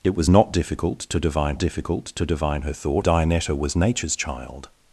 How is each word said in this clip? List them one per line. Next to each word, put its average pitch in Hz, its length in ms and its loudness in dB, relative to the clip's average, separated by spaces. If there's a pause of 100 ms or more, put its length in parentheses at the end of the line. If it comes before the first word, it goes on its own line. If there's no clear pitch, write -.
It 95 120 2
was 85 160 4
not 98 240 6
difficult 82 480 -2
to - 180 -4
divine 73 400 0
difficult 85 480 -4
to - 180 -6
divine 76 380 -2
her 71 100 -4
thought, 73 340 -2
Dionetta 82 560 2
was 71 180 -4
Nature's 92 440 0
child. 64 500 -10 (240)